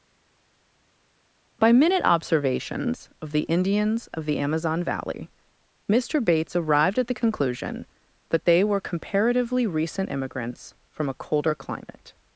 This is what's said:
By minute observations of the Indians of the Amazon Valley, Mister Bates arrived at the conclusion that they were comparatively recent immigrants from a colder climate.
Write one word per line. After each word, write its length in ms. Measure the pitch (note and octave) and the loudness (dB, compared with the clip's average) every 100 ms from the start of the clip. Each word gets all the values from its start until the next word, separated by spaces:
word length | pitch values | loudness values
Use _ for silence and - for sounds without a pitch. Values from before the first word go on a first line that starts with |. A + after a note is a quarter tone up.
| _ _ _ _ _ _ _ _ _ _ _ _ _ _ _ _ | _ _ _ _ _ _ _ _ _ _ _ _ _ _ _ _
By 140 | A3+ | 4
minute 320 | A#3+ D#4+ F#4+ | 6 6 4
observations 1040 | - E3+ - D#3 C#3 B2+ - - - - - _ | 4 2 2 0 2 -2 -4 -4 -2 -4 -10 _
of 100 | D3+ | -4
the 120 | D3+ | -4
Indians 640 | - E3+ F#3 G#3 G#3 A3+ - | 0 0 2 0 0 -2 -6
of 180 | - D3+ | -8 -4
the 100 | C#3+ | -2
Amazon 480 | C#3+ D#3 D#3+ E3 | 0 -2 -2 -2
Valley, 480 | E3 G2+ - - - _ _ _ _ _ - | -2 -4 -6 -8 -12 _ _ _ _ _ 0
Mister 320 | A3+ - D4+ | 0 2 0
Bates 360 | G3+ D#3+ D#3+ F3+ | 2 2 0 -2
arrived 420 | D#3 D3 D#3+ G#3+ | 2 4 4 2
at 80 | B3 | -2
the 80 | |
conclusion 720 | B3 A3+ - C3+ B2 - - - _ _ _ _ | 0 -2 0 -2 0 -6 -6 -12 _ _ _ _
that 180 | E3 - | 0 4
they 180 | E3+ | 2
were 160 | G#3 G3+ | 2 -2
comparatively 840 | - E3+ - G3 A3+ A#3+ A#3 B3+ A3+ | -2 -8 -2 0 2 0 0 0 0
recent 440 | D#3+ D#3+ - F#3+ | 0 -2 -2 -4
immigrants 640 | C#3 C3+ C3 A#2 B2 - _ _ | -4 -4 -4 -6 -8 -16 _ _
from 220 | - C#3+ | -4 -4
a 40 | |
colder 400 | C3 - D3+ D3+ | -4 -2 0 0
climate. 600 | D3+ - A#2+ - - - _ _ | -4 -8 -10 -12 -20 -20 _ _